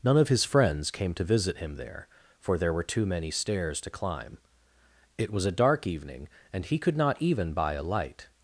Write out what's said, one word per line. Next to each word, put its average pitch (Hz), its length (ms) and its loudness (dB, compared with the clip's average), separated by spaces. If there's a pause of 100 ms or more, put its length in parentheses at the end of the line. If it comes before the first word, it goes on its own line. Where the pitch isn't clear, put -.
None 131 140 6
of 151 120 6
his 127 140 4
friends 80 460 4
came 90 240 -2
to 90 100 -2
visit 92 340 2
him 76 180 -8
there, - 320 -12 (320)
for 92 180 0
there 82 160 2
were 85 100 0
too 110 220 0
many 87 240 -2
stairs 85 520 -2
to - 100 -12
climb. 73 480 -6 (800)
It 110 140 -2
was 98 140 0
a 98 60 2
dark 123 340 4
evening, 73 420 -6 (240)
and 95 140 -4
he 156 140 -2
could 156 180 0
not 143 240 2
even 113 320 0
buy 76 220 0
a 73 100 -4
light. 85 460 -4 (140)